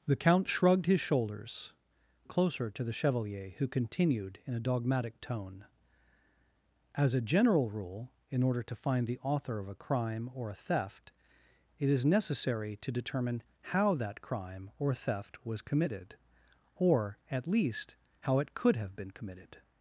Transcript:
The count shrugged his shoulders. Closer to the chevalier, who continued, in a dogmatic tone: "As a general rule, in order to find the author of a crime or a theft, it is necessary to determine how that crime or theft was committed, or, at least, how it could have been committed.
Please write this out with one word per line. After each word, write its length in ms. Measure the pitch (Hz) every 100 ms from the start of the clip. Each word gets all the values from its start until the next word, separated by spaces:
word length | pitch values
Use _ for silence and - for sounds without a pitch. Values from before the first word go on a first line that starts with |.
| -
The 80 |
count 340 | 139 170 180 190
shrugged 380 | - 180 185 170
his 120 | 190
shoulders. 720 | - 139 107 104 104 - - _ _ _ _ _
Closer 480 | - - 180 - 117
to 140 | 101
the 100 | 117
chevalier, 560 | 113 147 123 104 98 95 -
who 100 | 135
continued, 680 | 135 117 - 175 117 95 95 -
in 80 |
a 60 | 117
dogmatic 600 | 117 123 120 131 117 -
tone: 460 | - 117 92 95 - _ _ _ _ _ _ _ _ _ _ _ _
"As 200 | - 143
a 60 | 131
general 480 | 110 170 240 175 117
rule, 420 | 104 90 98 127 _ _
in 120 | 127
order 200 | 127 123
to 120 | 113
find 320 | 120 143 127 113
the 120 | 123
author 400 | 135 143 - 110
of 100 | 98
a 60 |
crime 560 | 98 - 135 113 110 120
or 140 | 131 113
a 80 | 95
theft, 560 | - 165 98 - - _ _ _ _ _ _ _
it 120 | 139
is 160 | 139 135
necessary 720 | 202 - 143 - 113 107 104
to 160 | -
determine 500 | 120 123 135 123 120 - _ - 185
how 180 | 208 160
that 260 | 107 -
crime 480 | - 113 92 95 98 _
or 160 | 143
theft 500 | 123 - 101 - -
was 160 | 117 110
committed, 560 | - 143 160 98 92 - _ _ _ _ _ -
or, 420 | 180 135 104 104 _
at 160 | 131 160
least, 500 | 226 151 107 - - _ _
how 180 | - 135
it 160 | 147
could 240 | - 240 127
have 180 | 98 98
been 140 | 95
committed. 480 | - 101 92 - - _ _